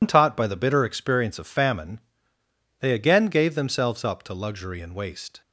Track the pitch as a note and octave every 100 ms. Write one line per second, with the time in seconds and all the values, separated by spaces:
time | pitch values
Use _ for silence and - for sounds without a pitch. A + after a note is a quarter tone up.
0 | A3 D#3 D3+ A#2+ A2 F#2 B2+ C#3+ A#2 -
1 | - B2+ A2+ - D#2+ - C#3 A#2 D#2 -
2 | _ _ _ _ _ _ _ _ C3 A#2
3 | C#3+ G3 A3 D#3+ D#3+ D3+ C3+ - B2 A#2
4 | A2+ F#2 - F#2 G#2 G2+ F#2 F2 E2+ F#2
5 | G2+ F2+ - - _